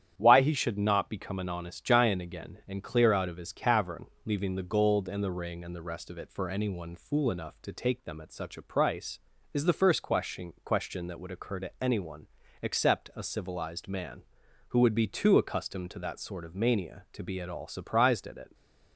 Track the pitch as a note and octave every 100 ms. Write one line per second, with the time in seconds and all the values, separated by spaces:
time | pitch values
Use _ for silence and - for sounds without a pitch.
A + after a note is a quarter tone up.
0 | _ - G#2+ C3 C3+ C#3+ - G2+ G#2 G2+
1 | - G2+ - F#2+ F2+ F2 F2 - - A#2+
2 | A#2+ F#2+ F2 E2+ D#2+ F#2 - G2 - A#2+
3 | A#2 G2+ F2+ E2+ F2 - - A2+ F2+ E2
4 | - _ - G#2 F#2+ F#2 F#2 G#2+ G#2+ G#2
5 | F#2 G2+ G2+ F2+ E2+ E2+ F2 F2 E2 E2
6 | - E2+ D#2 - F#2 G2 G#2+ F2+ E2+ -
7 | _ D3 C#3 F2 D#2+ - - F#2 B2 B2+
8 | - D#2 D#2 - F2+ - - - D3 E2+
9 | - - _ _ - D3 D#3+ D#3+ F#3+ D#3
10 | - G2 - - F2+ - - G#2 - F#2
11 | F2 E2+ F2+ F#2 - F#2+ F2+ - B2+ A2+
12 | E2 D2+ - _ - - A#2 - C#3+ G#2
13 | - - G#2 - F#2 F2+ D#2+ E2+ - F#2+
14 | D#2+ A#1+ - _ - - - B2 A#2+ A2
15 | A2 - G#3+ E3 - F#2 - F#2+ F2+ F#2
16 | F2 C#2+ - F#2 E2+ F2+ A#2 A2+ E2+ -
17 | - - F#2+ F#2 F2+ D#2+ - - - A2+
18 | B2+ A#2+ - B1+ B1+ _ _ _ _